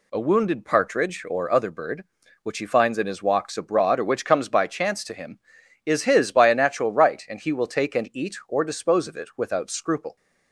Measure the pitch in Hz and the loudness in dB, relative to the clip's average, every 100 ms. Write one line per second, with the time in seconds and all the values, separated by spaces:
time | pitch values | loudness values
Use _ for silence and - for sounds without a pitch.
0 | _ 104 127 214 208 135 - 107 92 123 | _ -6 0 2 2 -4 2 2 2 -2
1 | 180 175 - 90 90 127 107 82 80 151 | -4 -6 -6 -4 2 2 0 -8 -8 -8
2 | - _ _ _ 110 - 104 123 117 110 | -12 _ _ _ -10 -10 0 2 2 0
3 | 98 95 101 98 - - 85 107 95 123 | -4 -2 0 0 -2 -12 -2 2 2 2
4 | 98 131 - 151 113 107 95 - 190 202 | 0 -2 2 2 2 0 0 -2 -4 -4
5 | - 101 80 - _ - _ _ - 151 | -10 -12 -14 -16 _ -20 _ _ -2 0
6 | 247 262 127 127 117 117 139 - 117 107 | 4 2 4 6 6 6 2 0 -2 4
7 | 160 - - 107 156 139 117 - 147 123 | 2 2 -14 -8 -6 -4 -2 -2 -2 -2
8 | 104 127 180 - - 131 156 147 - 180 | -6 -8 -8 -10 -6 -4 -4 -4 0 0
9 | - - 82 - 117 95 80 - - 156 | 0 -12 -14 -8 -4 -4 -4 -8 -4 -4
10 | - _ _ _ _ | -6 _ _ _ _